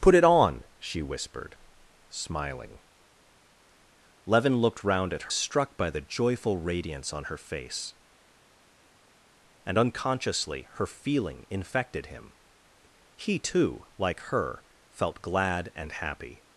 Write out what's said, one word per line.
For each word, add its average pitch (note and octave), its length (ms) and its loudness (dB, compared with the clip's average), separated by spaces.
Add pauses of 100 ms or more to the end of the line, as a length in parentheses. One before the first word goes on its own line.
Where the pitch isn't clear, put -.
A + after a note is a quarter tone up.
"Put F#3 140 10
it E3+ 80 10
on!" B2+ 420 6 (140)
she - 240 -6
whispered, C2+ 540 -8 (520)
smiling. D2+ 720 -8 (1500)
Levin A#2+ 320 4
looked A#2 260 2
round F#2 300 0
at - 200 -8
struck - 460 -2
by F2 100 0
the D#2 140 -4
joyful A#2 560 0
radiance E2 520 -4
on D2 140 -8
her D#2 140 -8
face, - 560 -10 (1700)
and F#2+ 140 0
unconsciously A#2 960 0
her G2+ 140 -2
feeling F#2+ 640 -2
infected - 560 -4
him. A2+ 260 -18 (840)
He G3+ 220 -2
too, G#2+ 480 0 (140)
like F#2 200 0 (120)
her F#2 320 -2 (280)
felt - 300 -4
glad F2+ 540 -2
and D#2 160 -8
happy. C#2+ 520 -8 (140)